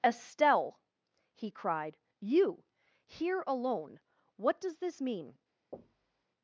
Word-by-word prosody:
Estelle," 245 +5 +4 0.5
he 220 -2 -9
cried," 155 -3 -3 0.2
you? 335 - +3 0.4
Here 360 +3 -2
alone. 255 -2 -2 0.4
What - - +1
does 365 -4 -6
this 345 -6 -5
mean?" 210 - -5
260 Hz, 95 wpm, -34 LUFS, 215-340 Hz, 0.5 s, Estelle